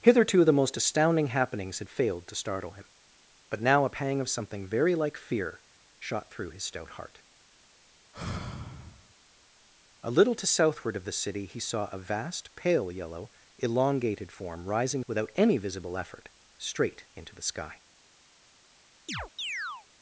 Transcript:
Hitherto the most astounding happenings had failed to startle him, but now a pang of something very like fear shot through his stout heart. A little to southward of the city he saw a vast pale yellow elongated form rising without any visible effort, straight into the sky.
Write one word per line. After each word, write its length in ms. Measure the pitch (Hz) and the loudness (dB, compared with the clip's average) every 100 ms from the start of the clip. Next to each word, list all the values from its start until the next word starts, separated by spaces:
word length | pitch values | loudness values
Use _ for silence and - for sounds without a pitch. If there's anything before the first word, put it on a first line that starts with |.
Hitherto 420 | 233 240 220 185 | 10 8 8 8
the 100 | 160 | 8
most 240 | 143 135 - | 6 4 2
astounding 500 | - 151 160 165 143 | 0 4 4 4 2
happenings 500 | 131 127 110 95 - | 0 0 -2 -6 -8
had 100 | 101 | -8
failed 380 | - 120 87 | 0 0 0
to 100 | 90 | -6
startle 360 | - - 95 90 | -8 -4 -4 -6
him, 140 | 95 - _ _ _ _ _ _ | -14 -20 _ _ _ _ _ _
but 100 | 107 | 0
now 240 | 120 143 | 4 6
a 40 | 135 | 4
pang 300 | - 139 139 | 0 -2 -2
of 80 | 127 | -2
something 380 | - 107 101 | -4 -6 -8
very 300 | 95 113 170 | -2 0 2
like 200 | 165 151 | 2 -2
fear 460 | - - 117 87 - _ _ _ _ | -6 -4 -2 -2 -8 _ _ _ _
shot 340 | - 113 - | -6 -6 -6
through 160 | - 90 | -12 -12
his 140 | 92 | -8
stout 280 | - 82 80 | -10 -8 -12
heart. 300 | - - - _ _ _ _ _ _ _ _ _ - 85 90 - 73 76 - - - - _ _ _ _ _ _ _ _ _ | -14 -16 -18 _ _ _ _ _ _ _ _ _ -12 -8 -8 -8 -10 -12 -14 -18 -20 -20 _ _ _ _ _ _ _ _ _
A 80 | 113 | 0
little 240 | 123 226 | 6 6
to 100 | 233 | 4
southward 500 | - - 160 147 113 | 0 4 2 2 -4
of 100 | 98 | -4
the 80 | 95 | -6
city 340 | - 104 98 98 | -4 -4 -4 -8
he 120 | - | -8
saw 300 | - 113 104 | -4 -4 -4
a 80 | 95 | -8
vast 580 | 95 104 139 - - | -4 -4 -4 -10 -12
pale 360 | - 175 165 92 | -4 2 2 0
yellow 400 | 90 82 82 104 - - - | -6 -8 -10 -12 -16 -20 -4
elongated 720 | 120 117 135 139 120 101 92 | 0 2 2 2 0 -2 -8
form 360 | - 90 82 92 | -10 -10 -8 -2
rising 380 | 107 127 143 123 | 0 0 -2 -2
without 240 | 107 107 - | -2 -2 2
any 220 | 226 135 | 4 4
visible 400 | 95 92 87 92 | 0 -6 -6 -6
effort, 320 | 87 - - _ _ _ | -8 -14 -20 _ _ _
straight 480 | - - 127 - - | -10 0 -2 -2 -18
into 200 | - - | -18 -16
the 80 | - | -8
sky. 400 | - - 76 - _ _ _ _ _ _ _ _ _ _ _ _ - - - - 1077 1077 1077 1077 855 _ | -8 -6 -10 -12 _ _ _ _ _ _ _ _ _ _ _ _ -12 -10 -12 -10 -8 -6 -6 -8 -16 _